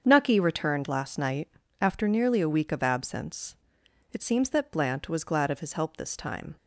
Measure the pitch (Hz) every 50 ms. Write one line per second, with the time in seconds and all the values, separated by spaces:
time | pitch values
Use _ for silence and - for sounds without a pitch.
0 | _ 247 277 285 285 - 233 202 175 170 - - - 156 147 143 139 - 139 135
1 | 135 - - - 143 131 131 139 160 _ _ - _ _ _ _ 196 190 - -
2 | 214 208 214 226 240 247 247 214 165 156 151 156 151 - 160 139 135 127 127 127
3 | 127 - - - - - - - - - - _ _ _ _ _ _ _ _ _
4 | _ _ - 208 - - 233 247 262 247 - 302 277 _ - 160 147 127 131 151
5 | - - 165 160 - - 160 151 143 143 139 - 170 143 - - 160 160 - -
6 | - - - - - 120 110 - - - 147 _ _